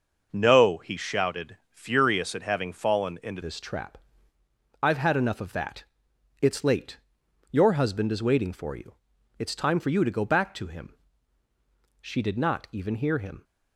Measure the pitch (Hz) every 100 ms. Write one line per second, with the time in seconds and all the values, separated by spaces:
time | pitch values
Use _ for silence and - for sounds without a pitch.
0 | _ _ _ 101 113 131 110 80 - 92
1 | - 104 92 87 80 - _ _ - 127
2 | 131 98 85 95 - 101 92 87 113 104
3 | 95 85 - 92 85 - - 82 - -
4 | _ _ _ _ _ _ _ _ 143 147
5 | 160 139 123 107 95 90 76 - - _
6 | _ _ _ _ 139 - 143 110 - -
7 | _ _ _ _ _ 135 208 151 123 95
8 | 107 104 117 139 92 - 78 64 - _
9 | _ _ _ _ 127 - 143 170 139 185
10 | 127 107 104 160 196 - 90 80 62 _
11 | _ _ _ _ _ _ _ _ _ _
12 | - 127 104 101 160 113 - 107 92 110
13 | 147 156 98 - _ _ _